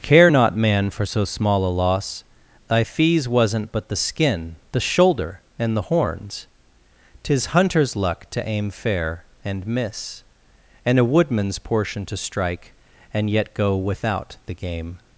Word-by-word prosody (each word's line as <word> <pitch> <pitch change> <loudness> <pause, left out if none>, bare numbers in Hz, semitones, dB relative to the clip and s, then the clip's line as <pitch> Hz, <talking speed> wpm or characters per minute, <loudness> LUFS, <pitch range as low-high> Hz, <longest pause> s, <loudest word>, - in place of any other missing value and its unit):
Care 170 +4 +9
not 125 -8 +5
man 100 -3 +2
for 105 - -4
so 105 +1 -1
small 100 -1 0
a - - 0
loss: 90 +2 -1 0.5
thy 115 0 +3
fees 160 +1 +2
wasn't 115 -2 +1
but 110 - -5
the 105 - -4
skin, 85 - 0 0.2
the 125 - 0
shoulder, 170 - +2 0.2
and 115 -1 -1
the 105 - 0
horns: 105 -10 -2 0.8
'tis 135 -4 +1
hunter's 165 - +3
luck 90 -4 -3
to - - -5
aim 105 -1 -3
fair 90 -5 -3 0.2
and 95 -2 -6
miss; 115 -2 -5 0.6
and 125 +1 +4
a 125 - +6
woodman's 115 - +2
portion 105 +1 -3
to 105 - -7
strike 90 +3 -4 0.4
and 105 0 -1
yet 110 0 0
go 100 -2 +1
without 95 +1 -3
the - - -8
game." 85 0 -8
105 Hz, 155 wpm, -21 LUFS, 95-120 Hz, 0.8 s, Care